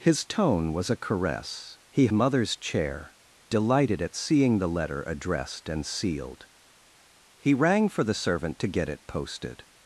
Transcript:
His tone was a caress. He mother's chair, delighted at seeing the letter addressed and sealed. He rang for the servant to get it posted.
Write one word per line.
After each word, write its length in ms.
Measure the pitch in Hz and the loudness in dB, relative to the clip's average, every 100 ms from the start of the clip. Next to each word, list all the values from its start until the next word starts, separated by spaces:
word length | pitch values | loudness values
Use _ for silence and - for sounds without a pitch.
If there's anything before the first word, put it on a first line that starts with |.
His 240 | 170 156 | 4 2
tone 480 | - - 180 87 80 | 0 0 2 2 0
was 160 | 80 92 | -2 -2
a 60 | |
caress. 800 | 120 - 98 90 58 - - - - - | -4 -2 0 0 -2 -8 -14 -16 -20 -4
He 160 | - 120 | 2 4
mother's 440 | 107 127 131 107 | 4 4 2 0
chair, 600 | - - 104 73 71 73 _ _ _ _ | -4 -4 -2 -2 -6 -12 _ _ _ _
delighted 540 | 110 110 131 135 87 | 0 2 2 2 0
at 120 | 85 | -4
seeing 440 | - - 151 131 107 | -6 0 4 6 4
the 100 | 90 | 2
letter 340 | 85 78 71 - | 0 -2 -4 -6
addressed 640 | 76 90 78 65 - - | -6 -4 -4 -4 -10 -6
and 160 | 78 73 | -6 -6
sealed. 580 | - 101 73 64 65 - _ _ _ _ _ _ _ _ _ | -4 -4 -4 -8 -14 -20 _ _ _ _ _ _ _ _ _
He 160 | 139 | 2
rang 340 | 135 160 208 208 | 4 4 4 2
for 140 | - | 0
the 100 | 110 | -2
servant 460 | 104 - 85 80 - | 0 0 0 -2 -4
to 80 | 110 | -2
get 240 | 87 76 | -2 -4
it 160 | 69 - | -6 -8
posted. 580 | 76 71 - 62 58 - _ | -8 -8 -10 -12 -14 -20 _